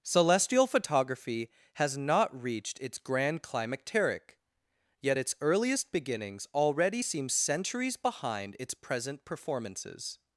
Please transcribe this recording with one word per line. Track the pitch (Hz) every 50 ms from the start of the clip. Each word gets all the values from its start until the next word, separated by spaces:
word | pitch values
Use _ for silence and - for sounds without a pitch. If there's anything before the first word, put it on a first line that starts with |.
| _
Celestial | - - 180 170 165 180 196 - - 254 254 262
photography | 247 - 254 - - 151 135 131 131 131 - - 131 117 117 113 - _ _ _ _ _
has | - 151 143 135
not | 139 139 143 156 196 220 - 131 131
reached | 120 127 117 107 - - - -
its | 135 127 -
grand | - _ - 131 131 135 147 160 160 -
climacteric; | - - 120 113 113 131 - _ - - 220 196 139 98 85 _ - - _ _ _ _ _ _ _ _ _ _ _ _ _
yet | - 135 135
its | 131 127 - - _
earliest | 135 151 170 202 233 254 269 - - _
beginnings | - 175 127 135 123 110 107 101 98 101 - _ -
already | 143 147 151 143 147 170 196 208 240
seem | 240 - - 151 135 127
centuries | - - - - 147 165 196 - - 247 254 262 247
behind | - - 247 - - - 123 110 101 98 101 98 -
its | 127 - -
present | _ - - 139 123 117 135 147 139 _
performances. | - 170 - - - 143 123 113 98 95 - - - 82 - - - - _ _ _ _